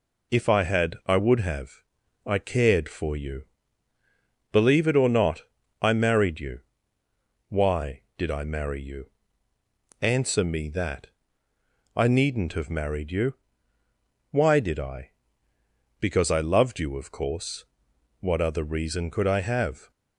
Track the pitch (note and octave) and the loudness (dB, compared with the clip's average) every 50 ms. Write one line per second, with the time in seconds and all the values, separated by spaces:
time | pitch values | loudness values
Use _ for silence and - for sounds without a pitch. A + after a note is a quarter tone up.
0 | _ _ _ _ _ _ A#2+ A#2 - - G#2+ G2+ F2+ E2 G2 F2+ E2+ E2 - - | _ _ _ _ _ _ -2 0 2 4 2 2 2 0 0 0 0 0 -4 -8
1 | _ - F#2+ G2 G2+ A#2 B2+ B2 G2 F2+ D2+ C#2 C2+ - - _ _ _ _ _ | _ 0 0 2 4 4 2 2 2 -2 -4 -6 -8 -12 -16 _ _ _ _ _
2 | _ _ _ _ _ - G#2 F#2+ _ - - B2 A#2+ A2+ G2+ E2+ D2+ - - - | _ _ _ _ _ -4 -4 -4 _ -4 0 2 4 4 4 4 0 -4 -10 -6
3 | E2 D#2 D2+ D2 C#2+ C#2 C2+ C2+ C2 _ _ _ _ _ _ _ _ _ _ _ | -6 -4 -4 -6 -6 -8 -10 -10 -14 _ _ _ _ _ _ _ _ _ _ _
4 | _ _ _ _ _ _ _ _ _ _ - G#2+ A2 B2 C#3 D#3+ D#3+ D#3+ C#3+ C#3+ | _ _ _ _ _ _ _ _ _ _ 2 4 6 6 4 4 2 4 4 4
5 | C3 B2 A#2 A#2 G2+ E2 D#2 - - _ _ _ _ _ _ _ - A2 A2+ A2 | 4 4 4 4 2 2 0 -4 -14 _ _ _ _ _ _ _ 0 2 2 2
6 | A#2 A2+ A2+ G#2+ G#2 F2+ D#2 - C#2+ C2+ B1 B1+ _ _ _ _ _ _ _ _ | 2 2 4 4 2 2 -2 -6 -10 -10 -10 -12 _ _ _ _ _ _ _ _
7 | _ _ _ _ _ _ _ _ _ _ G2+ G2 G2 G2 F2+ E2 D2 C#2+ C2+ - | _ _ _ _ _ _ _ _ _ _ 0 2 2 2 2 0 -4 -6 -8 -12
8 | _ _ _ - F2+ D#2 D2 D2 D2 D2+ D#2 D2+ D2 D2 C#2+ C#2 C#2 C#2 C#2 C2+ | _ _ _ -6 -4 -4 -4 -4 -4 -4 -4 -4 -4 -4 -4 -6 -8 -10 -12 -12
9 | C2 _ _ _ _ _ _ _ _ _ _ _ _ _ _ _ _ _ _ _ | -14 _ _ _ _ _ _ _ _ _ _ _ _ _ _ _ _ _ _ _
10 | - A2 B2 B2+ B2+ - - A2 F#2 E2+ E2 D#2+ D2+ D2+ D2+ F#2 F2+ D#2 C2+ - | 0 0 2 0 0 0 0 0 0 0 -2 -4 -4 -4 -4 -4 -4 -4 -6 -8
11 | - _ _ _ _ _ _ _ _ _ _ _ _ _ _ _ _ _ _ A2 | -12 _ _ _ _ _ _ _ _ _ _ _ _ _ _ _ _ _ _ 0
12 | A2+ A#2+ B2 C3 C3+ C#3+ C3 A#2 F2+ D2+ - F2 D2+ D2+ E2+ D#2 D2+ D2 D2+ D2 | 2 4 4 4 2 2 0 -2 -4 -2 -4 -6 -4 -4 -4 -4 -4 -4 -4 -6
13 | D2+ D2+ F2+ F#2+ A#2 C3+ C3 _ _ _ _ _ _ _ _ _ _ _ _ _ | -6 -4 -2 -2 -2 -2 -4 _ _ _ _ _ _ _ _ _ _ _ _ _
14 | _ _ _ _ _ _ - C#3 D3+ D#3+ D3+ D3+ A2+ F2 D2+ - C#2 C2+ C2+ C2 | _ _ _ _ _ _ 0 2 4 4 4 2 2 0 -4 -4 -6 -8 -10 -12
15 | C2+ _ _ _ _ _ _ _ _ _ _ _ _ _ _ _ _ _ _ _ | -14 _ _ _ _ _ _ _ _ _ _ _ _ _ _ _ _ _ _ _
16 | - G2 - F#2 F2 - E2 D#2+ D#2+ D#2+ F2+ G#2 C3 B2 - - E2+ C#2+ C#2 C#2 | -4 0 2 2 2 2 2 0 0 2 2 2 2 2 -2 -6 -6 -6 -6 -8
17 | C2 - - - D2 C#2+ D#2 E2+ - - - - - _ _ _ _ _ _ _ | -10 -12 -8 -6 -6 -4 -4 -6 -8 -12 -14 -14 -18 _ _ _ _ _ _ _
18 | _ _ _ _ - F2+ E2+ E2 E2+ E2 D#2 D#2+ D#2 D2+ D#2+ D#2+ D#2+ D#2+ E2 F2+ | _ _ _ _ -2 -2 0 0 0 0 -2 -4 -4 -4 -4 -4 -4 -4 -4 -6
19 | E2+ E2 - A2 G2 F#2+ G2 G2 F2 A2+ A#2+ B2 A2 D2+ C#2+ - - _ _ _ | -6 -4 -2 -2 0 0 0 0 -2 -2 -2 -2 -2 -4 -6 -10 -20 _ _ _
20 | _ _ _ | _ _ _